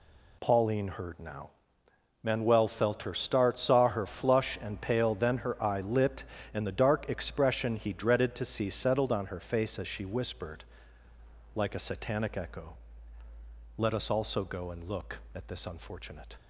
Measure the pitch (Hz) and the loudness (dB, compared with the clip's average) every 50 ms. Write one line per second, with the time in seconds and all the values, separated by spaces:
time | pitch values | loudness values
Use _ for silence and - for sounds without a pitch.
0 | _ - - - - - - - - - 120 117 113 110 110 104 101 98 92 - | _ -20 -20 -20 -20 -20 -18 -6 2 4 4 4 4 2 0 -2 -2 -4 -6 -6
1 | 95 87 85 - 85 78 73 69 73 - _ _ _ _ _ _ _ _ _ _ | -8 -8 -10 -10 -12 -12 -12 -12 -14 -16 _ _ _ _ _ _ _ _ _ _
2 | _ _ _ _ - 110 110 110 110 113 117 113 113 104 - - 117 104 101 - | _ _ _ _ -2 0 0 2 6 6 6 6 6 4 2 2 2 2 2 -2
3 | - 98 90 - - - - 131 127 123 117 - - - 131 123 123 120 92 113 | -6 -6 -4 -4 -2 2 4 4 4 4 4 0 4 6 8 8 8 6 4 -2
4 | 101 - - - - 131 127 135 131 - - - 123 104 104 - - - 120 113 | -4 -4 -6 0 4 6 6 6 4 2 -6 -6 -6 -8 -8 -6 0 2 2 4
5 | 113 113 107 95 120 120 131 127 - 123 113 - 107 104 101 98 92 101 117 131 | 4 4 4 2 2 2 2 0 -2 -4 -2 0 0 0 0 0 -2 0 2 4
6 | 131 139 135 - - - - - - - - 107 107 101 92 - 131 135 151 151 | 4 2 0 -6 -14 -14 -16 -18 -18 -6 -4 -2 -2 -2 2 4 6 6 6 4
7 | - - - - - - - - 139 131 - - - 123 113 107 - - - - | 0 -6 -6 -6 -6 -6 0 2 2 2 2 0 -2 -2 -4 -2 -4 -4 -4 0
8 | 104 113 120 120 127 120 - - 127 - - - 104 98 - - - 127 131 139 | 4 4 6 6 4 2 0 -4 -6 -6 -4 -4 -4 -4 -4 0 2 2 4 4
9 | 139 123 120 101 95 98 98 90 - - - 113 110 107 - - 92 - - - | 2 2 0 -2 -2 -4 -8 -10 -6 -2 0 0 0 -2 -4 -6 -6 -6 -6 -8
10 | 98 92 101 123 123 - - - 90 78 78 - - - - - - - - - | -6 -4 -2 -2 -4 -4 -6 -8 -10 -10 -10 -14 -16 -20 -20 -20 -20 -20 -20 -20
11 | - - - - - - - - - - - 107 104 101 - 98 - - 92 - | -20 -20 -20 -20 -20 -20 -20 -20 -20 -6 -2 0 0 0 0 -4 -4 -4 -4 -4
12 | - - 110 107 113 101 - 98 87 - - 90 80 80 - - - - - - | -4 -4 -2 -2 -2 -2 -2 -4 -6 -6 -10 -12 -12 -12 -16 -16 -18 -18 -18 -18
13 | - - - - - - - - - - - - - - - - 107 110 107 107 | -18 -18 -18 -16 -16 -16 -16 -16 -16 -16 -16 -18 -18 -16 -4 0 0 0 2 0
14 | - - 107 107 107 - - 107 98 90 - 90 90 87 87 85 85 90 104 90 | 0 0 0 0 0 0 -2 -2 -2 -2 -6 -6 -6 -6 -8 -8 -8 -6 -6 -6
15 | - - - - - - - 90 - - 95 90 - 92 85 82 - - 92 82 | -6 -8 -12 -14 -14 -12 -12 -12 -10 -10 -10 -8 -8 -8 -10 -10 -12 -12 -12 -12
16 | - - 82 78 - - - - - | -12 -14 -14 -14 -16 -16 -18 -20 -20